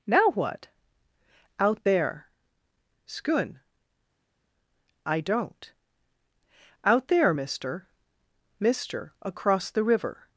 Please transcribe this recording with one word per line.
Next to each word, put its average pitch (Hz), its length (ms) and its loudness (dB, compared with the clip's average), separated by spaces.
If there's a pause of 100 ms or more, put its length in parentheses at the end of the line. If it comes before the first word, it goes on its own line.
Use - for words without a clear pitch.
"Now 370 240 4
what?" 139 380 -6 (880)
"Out 208 260 0
there. 170 460 0 (760)
Skun!" - 540 -4 (1500)
"I 156 160 0
don't" 196 500 -6 (1120)
"Out 240 260 2
there, 277 240 4
mister 143 560 -8 (720)
mister. 202 540 -2 (100)
Across 190 480 -2
the 220 120 0
river." 220 420 0 (100)